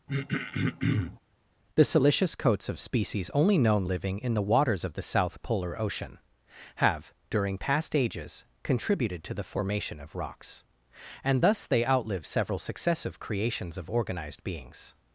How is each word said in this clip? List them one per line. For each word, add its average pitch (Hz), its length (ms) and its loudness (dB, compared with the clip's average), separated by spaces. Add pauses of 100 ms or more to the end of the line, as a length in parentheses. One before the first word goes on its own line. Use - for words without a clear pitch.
(1800)
The 156 80 8
silicious 147 500 4
coats - 340 0
of 87 120 -4
species 101 500 0
only 180 260 4
known 107 280 4
living 92 380 -2
in 123 120 -2
the 104 160 0
waters 113 360 4
of 85 100 -4
the - 80 -4
South - 400 0
Polar 90 360 -2
Ocean, - 400 -4 (580)
have, 87 360 0 (160)
during 98 300 0
past 147 380 0
ages, 104 480 -2 (180)
contributed 120 600 0
to - 100 -6
the 95 100 -4
formation 98 560 -2
of 73 140 -12
rocks; - 480 -6 (600)
and 131 180 4
thus 208 240 4
they 117 180 2
outlive 110 400 0
several 104 360 0
successive - 580 -2
creations 98 600 -2
of 80 120 -8
organized 90 540 -4
beings. - 500 -8 (200)